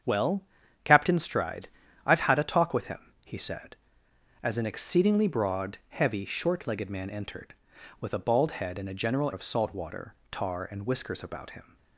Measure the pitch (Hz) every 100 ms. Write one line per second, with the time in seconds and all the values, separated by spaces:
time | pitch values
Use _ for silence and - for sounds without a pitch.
0 | - 101 123 196 - _ _ _ - 151
1 | - 175 - 110 85 90 92 - _ -
2 | - 160 - 135 147 175 165 123 - -
3 | - _ - - - 92 - - _ _
4 | _ _ _ _ 123 110 110 - - 180
5 | 190 208 214 123 98 95 98 - _ -
6 | 139 104 98 - 170 175 - 104 98 95
7 | 95 104 101 - - - _ - - -
8 | 101 101 - 117 151 - 92 92 98 95
9 | 113 131 147 95 - 120 107 92 80 -
10 | - - _ - 98 90 92 101 104 127
11 | - 117 90 76 - - - _ _